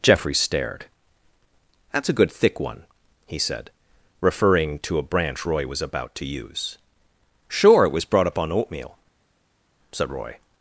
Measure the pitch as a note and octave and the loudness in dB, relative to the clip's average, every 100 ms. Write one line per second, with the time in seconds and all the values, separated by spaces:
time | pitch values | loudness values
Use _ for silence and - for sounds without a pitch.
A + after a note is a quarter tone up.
0 | - G2 D#2 C#2 - D2 B1 G1+ - _ | 6 4 2 -4 -2 -4 -4 -10 -18 _
1 | _ _ _ _ _ _ _ _ _ C#3 | _ _ _ _ _ _ _ _ _ -4
2 | - A#2+ F#2+ - A2 - C#2 - - _ | -2 2 0 2 0 0 -8 -10 -20 _
3 | _ _ _ D#2 - A1 - _ _ _ | _ _ _ -6 -6 -6 -12 _ _ _
4 | _ _ F#2 - G2+ F2+ D#2 D2 - D#2+ | _ _ -2 2 4 4 2 -6 -4 -4
5 | C#2+ F2+ D#2 C2+ F2 D#2 C2+ C#2+ D2 C#2 | -2 -2 -2 -6 -4 -2 -4 -8 -6 -8
6 | B1 - C2+ C#2 A1 - - - _ _ | -8 -10 -10 -10 -10 -10 -12 -12 _ _
7 | _ _ _ _ _ - G3+ A3 F2+ D#2+ | _ _ _ _ _ 4 8 8 6 0
8 | - G2 F2 - D#2+ F2+ - D2 A#1+ - | 0 2 2 -2 -2 -2 -4 -10 -14 -18
9 | _ _ _ _ _ _ _ _ _ - | _ _ _ _ _ _ _ _ _ -8
10 | C#2 C2+ A1+ - _ _ | -6 -6 -10 -14 _ _